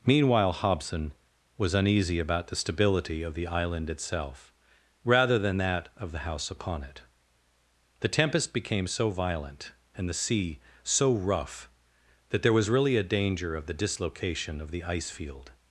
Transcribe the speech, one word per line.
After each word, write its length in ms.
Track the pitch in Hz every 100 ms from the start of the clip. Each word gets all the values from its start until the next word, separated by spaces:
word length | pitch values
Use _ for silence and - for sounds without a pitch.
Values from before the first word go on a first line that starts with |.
Meanwhile, 480 | - 143 135 117 95
Hobson 600 | 87 101 87 - 82 78 - _ _ _ -
was 160 | 95
uneasy 440 | 98 98 104 90 85
about 300 | 78 85 -
the 80 |
stability 680 | 90 - 82 104 92 - 80
of 140 | 82
the 120 | 80 85
island 420 | 87 87 85 82
itself, 600 | 80 - 85 71 67 - _ _ _ _ _
rather 320 | 120 123 127 120
than 200 | 101 95
that 320 | 92 90 -
of 160 | - 90
the 80 | 80
house 300 | 82 76 -
upon 340 | 92 - 80
it. 180 | 69 - - _ _ _ _ _ _ _ _ _
The 80 | 113
tempest 440 | - 160 165 -
became 360 | 120 - 104 90
so 240 | - 110
violent, 640 | 92 90 82 71 71 - _ _
and 140 | - 90
the 40 |
sea 460 | 85 - 113 87 78 - -
so 300 | - - 135
rough, 560 | 113 92 90 67 - - _ _ _ _ _ _
that 120 | 107
there 120 | 120
was 160 | 113 104
really 280 | 127 139 120
a 60 |
danger 520 | 90 104 98 92 87
of 120 | 80 78
the 60 |
dislocation 840 | 78 101 - 87 - 92 80 - 76
of 120 | 76
the 120 | 87
ice 280 | 85 87 -
field. 400 | - 76 67 - - _